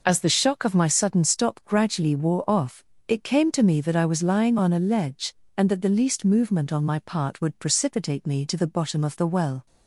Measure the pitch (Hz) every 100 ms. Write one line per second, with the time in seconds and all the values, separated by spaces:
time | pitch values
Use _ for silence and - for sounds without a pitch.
0 | - 180 170 - 262 285 196 185 165 -
1 | 202 185 160 - 233 - - 208 214 -
2 | 156 143 160 175 - 208 127 - _ -
3 | - 226 - 277 320 285 202 151 147 165
4 | 165 160 175 202 226 233 180 175 185 226
5 | 147 135 - _ - - 196 196 196 202
6 | 262 - 196 214 240 180 143 151 151 151
7 | - 170 139 - 160 - 151 - 277 226
8 | 160 143 156 139 143 170 160 - 160 156
9 | 151 - 175 185 156 131 _ _